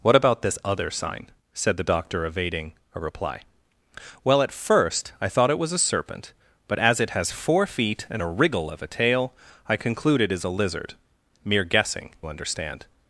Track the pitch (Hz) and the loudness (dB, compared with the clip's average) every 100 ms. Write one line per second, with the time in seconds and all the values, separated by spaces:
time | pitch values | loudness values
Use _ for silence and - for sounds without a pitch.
0 | 107 135 135 117 101 - 98 98 82 - | 6 6 6 2 -2 -4 -4 -4 -4 -6
1 | 80 - - _ _ - - 90 90 85 | -8 -10 -16 _ _ -2 0 0 2 0
2 | - 92 82 90 90 85 78 _ _ 87 | 0 -4 -4 -4 -4 -6 -8 _ _ -8
3 | 80 - 82 60 - _ _ _ _ - | -8 -6 -8 -8 -16 _ _ _ _ -20
4 | - - 131 139 135 - - 214 85 - | -20 -4 2 4 2 -4 2 4 4 -2
5 | - _ 98 - 127 160 160 175 - 95 | -8 _ -2 2 2 2 -2 -2 0 0
6 | - 50 - _ _ _ - 123 113 120 | -4 -14 -16 _ _ _ -6 4 4 4
7 | 113 101 87 - - 170 196 - 107 107 | 0 0 -4 -4 0 0 0 -2 -2 -2
8 | - 113 85 87 165 107 78 78 - - | -8 -6 -4 0 0 2 -4 -8 -12 0
9 | 117 127 127 _ - - - 113 123 113 | 2 2 -2 _ -20 -20 -2 -2 0 0
10 | 151 143 101 92 92 92 101 80 - - | 2 4 2 0 -2 0 -2 -2 -10 -16
11 | _ _ _ _ 104 104 87 107 104 - | _ _ _ _ 0 0 4 2 2 -6
12 | - _ 80 76 76 - 78 - - _ | -10 _ -12 -8 -8 -6 -8 -10 -16 _